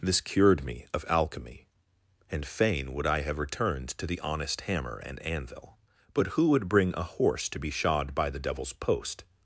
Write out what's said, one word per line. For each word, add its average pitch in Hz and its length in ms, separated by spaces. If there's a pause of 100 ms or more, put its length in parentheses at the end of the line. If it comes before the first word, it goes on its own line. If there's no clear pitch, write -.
This 92 160
cured 95 440
me 60 320
of - 120
alchemy, 76 600 (640)
and 73 140
fain 71 500
would 71 120
I 76 160
have 76 160
returned 71 520
to - 180
the 87 140
honest 76 400
hammer 64 360
and 67 220
anvil; 78 580 (380)
but 92 120
who 160 220
would 131 180
bring 92 280
a 85 80
horse - 460
to 73 100
be 73 100
shod 71 460
by 76 160
the 69 80
Devil's 67 340
post? - 520 (200)